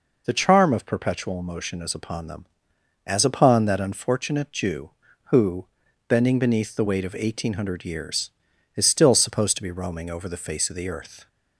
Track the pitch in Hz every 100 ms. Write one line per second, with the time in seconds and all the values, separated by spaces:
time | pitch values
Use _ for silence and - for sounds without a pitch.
0 | _ _ - 113 - 190 180 107 - 101
1 | - 87 - 92 87 85 - 87 82 80
2 | - 85 80 78 - _ _ _ _ _
3 | - 98 131 - 139 117 107 95 95 98
4 | - 127 - 147 143 - 104 73 73 _
5 | _ _ _ 135 101 90 - _ _ _
6 | _ 117 127 127 123 113 107 - 104 95
7 | 92 - 107 110 120 101 98 90 95 80
8 | 78 - - _ _ _ _ - - -
9 | 151 110 - - 104 - 95 87 90 82
10 | 85 85 92 85 - 78 - 85 92 80
11 | - - - _ _